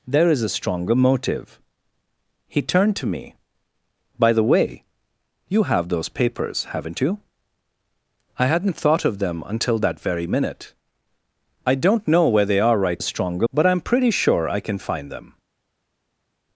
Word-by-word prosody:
There 150 Hz, +6 st, +4 dB
is 150 Hz, -7 st, +2 dB
a 110 Hz, -, -1 dB
stronger 90 Hz, +5 st, -1 dB
motive." 130 Hz, 0 st, 0 dB, 0.9 s
He 145 Hz, -, -1 dB
turned 195 Hz, +7 st, +2 dB
to -, -, -5 dB
me. -, -, -6 dB, 0.8 s
"By 115 Hz, -1 st, +5 dB
the 110 Hz, -1 st, +3 dB
way, -, -, +2 dB, 0.6 s
you 215 Hz, +3 st, +2 dB
have 105 Hz, -, -1 dB
those 85 Hz, -3 st, -2 dB
papers, 120 Hz, -1 st, -2 dB
haven't 80 Hz, +6 st, -7 dB
you?" 175 Hz, +11 st, 0 dB, 1.2 s
I 125 Hz, -, +3 dB
hadn't 170 Hz, +5 st, 0 dB
thought 155 Hz, +3 st, +1 dB
of 100 Hz, -, 0 dB
them 85 Hz, -5 st, -3 dB
until 115 Hz, +2 st, -1 dB
that -, -, -1 dB
very 85 Hz, -1 st, -3 dB
minute. -, -, -3 dB, 0.9 s
"I 130 Hz, -, +3 dB
don't 195 Hz, -, +1 dB
know 165 Hz, +2 st, +5 dB
where 105 Hz, -2 st, +3 dB
they 100 Hz, -1 st, +1 dB
are 115 Hz, +2 st, +4 dB
right 90 Hz, -3 st, -1 dB
stronger, 90 Hz, +5 st, -1 dB
but 155 Hz, +3 st, +2 dB
I'm 180 Hz, -1 st, +3 dB
pretty 245 Hz, +3 st, +2 dB
sure 80 Hz, -, +2 dB
I 100 Hz, -, -2 dB
can 105 Hz, -2 st, -5 dB
find 70 Hz, -6 st, -6 dB
them." -, -, -13 dB
120 Hz, 155 wpm, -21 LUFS, 100-165 Hz, 1.2 s, By